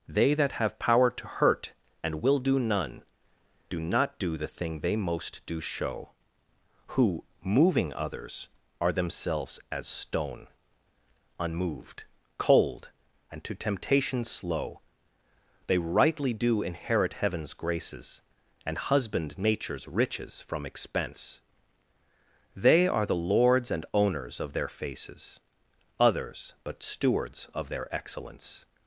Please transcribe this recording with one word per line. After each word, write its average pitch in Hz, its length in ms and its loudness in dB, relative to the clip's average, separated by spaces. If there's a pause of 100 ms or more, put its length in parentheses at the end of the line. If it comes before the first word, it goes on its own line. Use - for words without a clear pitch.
They 113 260 4
that 147 200 0
have - 260 -2
power 120 320 4
to - 160 -12
hurt, - 460 2 (300)
and 160 180 -2
will 135 180 4
do 135 200 2
none, 92 440 -2 (640)
Do 82 120 -2
not 107 400 0
do 82 160 0
the 73 100 -4
thing 82 320 -6
they 85 160 0
most 85 520 -2
do 82 140 -4
show, - 520 -6 (760)
Who, 101 360 2 (180)
moving 113 500 4
others, 62 560 -6 (320)
are 87 120 4
themselves 82 680 -2 (140)
as 69 160 -6
stone, 67 580 -4 (920)
Unmoved, 82 640 -4 (340)
cold, 82 540 4 (400)
and 82 100 -10
to - 140 -6
temptation 123 680 0
slow, 82 580 -4 (840)
They 95 120 4
rightly 117 540 2
do 113 300 2
inherit 90 520 0
heaven's 87 380 -2
graces, - 680 -4 (420)
And 78 140 -4
husband 104 580 0
nature's 92 520 -2
riches 90 520 -4
from 73 240 -6
expense; - 760 -6 (1120)
They 143 320 6
are 104 200 0
the 95 100 2
lords 117 560 2
and 82 200 -2
owners 87 460 2
of 73 140 -4
their 73 160 -2
faces, - 720 -10 (580)
Others, 80 640 0
but - 220 -8
stewards - 680 -2
of 73 180 -6
their 67 240 -6
excellence. - 760 -8 (200)